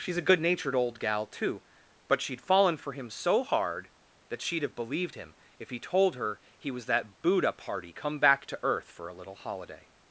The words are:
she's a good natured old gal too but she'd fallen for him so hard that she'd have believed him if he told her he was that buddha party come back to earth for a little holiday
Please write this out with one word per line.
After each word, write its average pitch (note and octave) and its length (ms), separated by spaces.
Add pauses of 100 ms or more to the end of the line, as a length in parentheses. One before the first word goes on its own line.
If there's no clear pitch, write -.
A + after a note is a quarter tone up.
she's E3+ 160
a D#3+ 100
good F3+ 140
natured E3 340
old B2 240
gal G#2+ 280
too C3 360 (460)
but C3+ 140
she'd B2+ 180
fallen F#3 380
for C3+ 160
him B2+ 160
so G#3 340
hard F#2 460 (400)
that A#2+ 100
she'd E3 220
have C3+ 120
believed C#3+ 420
him E2 200 (240)
if - 120
he A#2+ 100
told F#3 340
her G#2+ 260 (160)
he C#3+ 140
was B2 160
that A#2 340
buddha E3 300
party F2+ 420
come D3 280
back C#3 260
to - 160
earth A#2 300
for F2 180
a F2+ 60
little F#2 220
holiday F#2 520 (220)